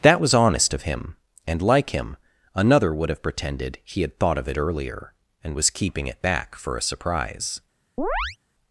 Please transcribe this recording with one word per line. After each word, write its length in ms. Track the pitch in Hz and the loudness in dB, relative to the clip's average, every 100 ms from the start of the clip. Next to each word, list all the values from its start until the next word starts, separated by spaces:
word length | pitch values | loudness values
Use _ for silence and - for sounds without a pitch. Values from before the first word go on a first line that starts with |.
That 200 | 147 170 | 8 6
was 140 | 151 | 4
honest 400 | 120 117 73 - | 6 6 4 0
of 100 | 71 | -2
him, 340 | 85 69 82 - _ _ - | -4 -6 -8 -14 _ _ -4
and 140 | 82 | 0
like 280 | 98 139 139 | 4 4 2
him; 260 | - 117 - _ _ _ | -6 -6 -12 _ _ _
another 400 | 95 107 143 95 | 2 4 6 4
would 140 | 78 80 | 0 -2
have 140 | 73 | -2
pretended 560 | - - 71 69 64 - | -4 -4 -6 -4 -6 -8
he 180 | - 98 | -8 -4
had 140 | 76 - | -4 0
thought 220 | 90 71 | 0 0
of 80 | 67 | -2
it 100 | 67 | -2
earlier, 560 | 76 78 65 55 - _ _ _ | -2 -2 -6 -10 -16 _ _ _
and 140 | 82 73 | -8 -2
was 140 | - | -2
keeping 360 | - 98 - 67 | -2 -4 -4 -8
it 140 | - | -4
back 340 | 90 80 - | -2 -2 -6
for 220 | - 73 60 | -12 -8 -4
a 60 | |
surprise. 800 | - - - 85 60 - - - _ _ _ - 359 719 - - _ _ _ | -6 -6 -4 -4 -4 -8 -10 -10 _ _ _ -6 -4 -4 -6 -12 _ _ _